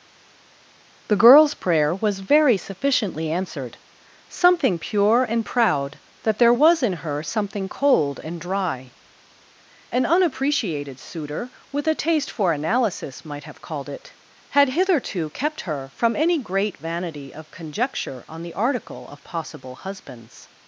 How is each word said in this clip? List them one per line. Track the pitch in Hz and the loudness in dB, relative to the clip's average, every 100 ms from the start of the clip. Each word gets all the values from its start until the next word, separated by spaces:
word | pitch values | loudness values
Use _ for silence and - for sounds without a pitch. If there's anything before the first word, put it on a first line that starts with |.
| _ _ _ _ _ _ _ _ _ _ - | _ _ _ _ _ _ _ _ _ _ -2
The | 202 | 6
girl's | 226 285 302 | 10 10 8
prayer | - 185 160 151 | 0 0 2 2
was | 185 214 196 | 2 -2 -2
very | 196 302 294 196 | 2 4 4 2
sufficiently | - 190 277 - 196 147 160 | -2 -2 -2 0 -2 -2 -2
answered; | 170 190 151 127 - _ _ - - _ | -2 -4 -6 -8 -10 _ _ -20 -20 _
something | - 359 180 254 170 | 2 4 4 2 0
pure | - 208 202 233 | -2 2 4 2
and | 262 233 | 2 -2
proud | 214 247 214 147 139 - _ _ | -2 0 2 2 -4 -8 _ _
that | 220 208 | -2 4
there | 240 | 4
was | 240 311 339 | 6 4 4
in | 226 | 0
her | 170 165 147 | -2 -4 -4
something | 156 220 208 202 190 | -2 -4 -2 -4 -6
cold | - 285 226 143 135 | 0 4 4 2 -2
and | 156 170 | -6 -6
dry | 170 196 185 127 127 _ _ _ _ _ _ _ _ - _ | -4 -2 -2 -4 -10 _ _ _ _ _ _ _ _ -20 _
an | 254 | -2
unappreciated | 254 359 349 - 277 - 202 151 143 131 | 2 2 2 0 -2 -2 -2 -4 -6 -10
suitor | - 165 147 151 247 - - | -10 -8 -6 -6 -6 -12 -6
with | 285 294 | -2 -2
a | |
taste | 311 320 320 - | -2 0 0 -2
for | - 185 | -2 0
analysis | 147 156 233 226 - 147 - | 0 0 2 0 -2 -10 -10
might | 156 147 | -10 -10
have | 160 139 | -10 -16
called | - 151 139 | -8 -6 -6
it | 143 - - _ _ _ | -8 -12 -20 _ _ _
had | 285 277 | 2 2
hitherto | 262 370 320 - 190 156 | 2 2 2 0 -4 -4
kept | - 294 - | -2 -4 -4
her | - 143 135 | -6 -4 -6
from | - 233 | -2 -2
any | 160 233 339 | 2 0 0
great | 202 190 208 - | 0 -2 -2 -4
vanity | 156 170 180 147 139 | -6 -4 -4 -6 -10
of | 151 156 | -12 -14
conjecture | - 160 151 262 - - 127 - | -10 -8 -4 -4 -4 -8 -8 -10
on | 160 | -10
the | 170 | -8
article | - 240 254 - 127 123 | -2 -2 -2 -6 -12 -10
of | 143 | -14
possible | - 170 156 143 131 127 | -8 -8 -8 -12 -12 -10
husbands. | 190 196 - 120 110 - - _ | -10 -10 -12 -14 -16 -20 -20 _